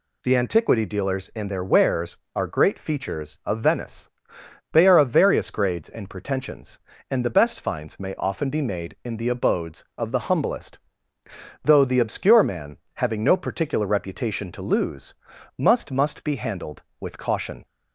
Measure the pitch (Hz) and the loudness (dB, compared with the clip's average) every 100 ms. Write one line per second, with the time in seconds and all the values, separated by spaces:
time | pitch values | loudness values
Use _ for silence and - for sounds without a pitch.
0 | _ _ 123 123 120 220 226 117 107 104 | _ _ 0 2 4 2 4 2 2 -2
1 | 98 95 - 110 101 92 95 175 147 87 | 0 -2 -4 -8 -4 -4 2 4 4 0
2 | 85 - _ - 92 127 180 - - 147 | -4 -10 _ -6 -4 2 0 0 -6 -4
3 | - 80 76 - - 110 131 147 - - | -4 -6 -8 -10 -4 0 0 0 -6 -14
4 | - _ _ - - - _ 156 190 175 | -18 _ _ -20 -20 -20 _ 4 6 6
5 | 131 139 196 135 - - 98 87 - 113 | 6 4 4 2 0 0 0 0 -6 -10
6 | 101 92 - 135 131 60 - - _ - | -8 -10 -4 -4 -4 -10 -12 -18 _ -20
7 | _ 127 120 190 - - - 82 78 - | _ -2 2 2 2 0 -6 -6 -8 -8
8 | 95 - 92 - 139 151 131 90 85 - | -8 -2 -2 -2 -2 -2 -2 -4 -6 -8
9 | 120 110 117 123 127 92 82 - _ - | -10 -4 -2 0 2 0 -4 -10 _ -8
10 | 117 120 - 180 110 69 - - _ _ | -4 -4 0 -2 0 -6 -10 -20 _ _
11 | _ _ - - - - - 147 135 127 | _ _ -20 -20 -20 -4 4 6 6 4
12 | 110 - 190 233 131 87 73 - _ - | 2 0 4 6 4 -2 -10 -14 _ -4
13 | 120 107 117 180 131 - 160 117 98 101 | -2 0 2 2 -2 -4 -2 0 2 0
14 | 98 90 113 - 95 - 98 220 123 69 | -2 -4 -4 -4 -8 -8 -2 0 0 -6
15 | - - _ - - - 151 240 - 131 | -12 -16 _ -20 -20 0 2 2 0 -2
16 | 147 - - 135 113 95 80 76 _ _ | -2 -2 -6 -4 -4 -4 -8 -10 _ _
17 | 95 - - 104 - 76 - _ _ | -10 -6 -2 -2 -4 -10 -14 _ _